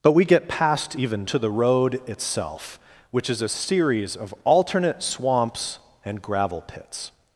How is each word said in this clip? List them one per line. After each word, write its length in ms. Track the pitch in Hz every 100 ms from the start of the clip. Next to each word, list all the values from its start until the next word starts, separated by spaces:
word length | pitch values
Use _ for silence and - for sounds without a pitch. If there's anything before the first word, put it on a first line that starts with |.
But 100 | 151
we 120 | 156
get 220 | 185 175 -
past 480 | - 160 151 - 139
even 300 | 127 107 98
to 120 | 135
the 120 | 110
road 500 | 104 120 127 127 123 -
itself, 720 | 98 - 113 80 76 - - - - _
which 200 | 123 127
is 120 | 113
a 60 | 110
series 680 | - - 190 156 110 98 -
of 180 | 104 -
alternate 580 | - 165 180 190 175 -
swamps 760 | - - 127 127 117 - - - _ _
and 160 | 101 104
gravel 420 | 104 98 98 87
pits. 500 | - - - - - _ _